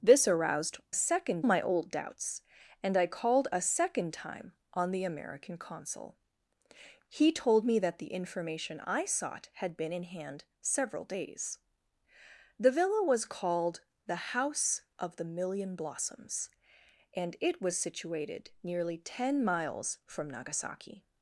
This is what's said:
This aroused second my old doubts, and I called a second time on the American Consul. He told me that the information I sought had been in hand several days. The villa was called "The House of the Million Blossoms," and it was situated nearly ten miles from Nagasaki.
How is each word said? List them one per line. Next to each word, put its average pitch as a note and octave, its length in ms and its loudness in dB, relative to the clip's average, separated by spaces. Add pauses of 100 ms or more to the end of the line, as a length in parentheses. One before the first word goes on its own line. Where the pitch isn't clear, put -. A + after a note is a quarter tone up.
This A#3+ 240 10
aroused D#3+ 520 2 (120)
second C4 520 0
my F#3+ 160 6
old F3 300 2
doubts, - 520 -6 (400)
and G3 140 2
I F3 100 6
called B3 440 2
a F3+ 100 0
second A3 520 0
time - 400 -12 (220)
on F3+ 160 0
the F#3+ 140 -2
American E3 520 -8
Consul. - 640 -12 (920)
He D#4 240 4
told A3 320 4
me A3+ 140 4
that F3+ 200 0
the - 140 -10
information E3 680 -6
I B3+ 240 -2
sought - 500 -4
had F3 220 -4
been D#3+ 160 -4
in F3+ 120 -4
hand D#3 400 -12 (160)
several G#3+ 440 -2
days. - 540 -8 (1000)
The B3 120 6
villa F#4+ 320 2
was B3+ 220 4
called F3 580 -2 (240)
"The F3 300 -4
House - 460 0 (160)
of E3+ 180 -6
the E3+ 80 -4
Million F#3 500 -4
Blossoms," - 760 -6 (680)
and F3 240 -4
it E4+ 220 0
was F3 160 0
situated - 720 -6 (120)
nearly F3 360 -2
ten C4 440 -2
miles E3+ 600 -2
from - 240 -8
Nagasaki. - 800 -8 (160)